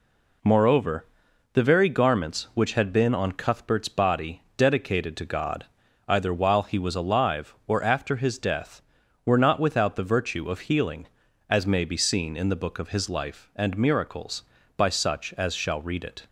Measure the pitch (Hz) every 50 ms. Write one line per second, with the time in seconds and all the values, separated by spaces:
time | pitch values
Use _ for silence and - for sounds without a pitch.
0 | _ _ _ _ _ _ _ _ _ 104 107 107 107 117 143 143 98 85 78 82
1 | - _ _ _ _ _ _ _ _ _ _ 131 117 127 160 185 196 185 123 -
2 | 123 131 127 101 82 78 - - - - _ 113 110 - - 120 107 95 92 110
3 | 113 117 123 92 95 95 92 - - - 117 - - - 113 104 - - _ -
4 | 101 92 87 78 80 80 87 - _ _ _ - 131 135 143 127 - - 101 90
5 | 82 85 80 - 82 - - 76 76 73 78 80 - _ _ _ _ _ _ _
6 | _ - 98 101 92 92 90 85 92 95 101 104 98 - - 98 90 90 87 92
7 | 85 90 104 123 131 104 78 73 76 - - _ _ - 107 104 - 110 127 135
8 | - - 143 120 131 131 113 - - 98 80 73 - - - - _ _ _ _
9 | _ _ _ _ _ 120 123 123 131 139 151 - 156 151 - 120 107 101 - -
10 | 95 92 110 123 120 - - 85 80 82 90 - - - 151 151 123 85 78 80
11 | 82 - _ _ _ _ _ _ _ - 104 104 87 101 98 90 87 82 90 -
12 | - - - 98 82 78 78 76 92 98 95 82 92 85 - - 82 - - 101
13 | 95 - 87 78 73 73 - - - _ _ - 104 101 95 104 117 143 151 117
14 | 82 - - - - - - - _ _ _ _ _ _ _ - 104 95 - -
15 | - 92 73 - - - - - - 90 - - - 92 80 76 78 87 87 87
16 | 82 - _ - - _